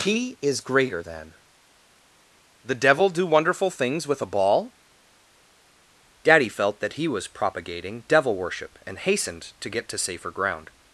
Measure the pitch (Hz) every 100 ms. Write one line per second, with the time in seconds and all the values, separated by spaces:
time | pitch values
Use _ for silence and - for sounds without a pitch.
0 | 190 220 254 254 143 123 - 131 131 90
1 | 85 80 78 - _ _ _ _ _ _
2 | _ _ _ _ _ _ 113 123 135 143
3 | 190 170 185 156 165 180 190 - 127 156
4 | 143 139 98 101 98 120 233 _ _ _
5 | _ _ _ _ _ _ _ _ _ _
6 | _ _ - 156 110 - 104 - 110 -
7 | 160 104 - - 101 92 90 87 87 117
8 | - 156 135 95 87 - - - - 98
9 | - 202 - 85 - - 117 110 - 107
10 | - 87 90 90 95 80 71 _ _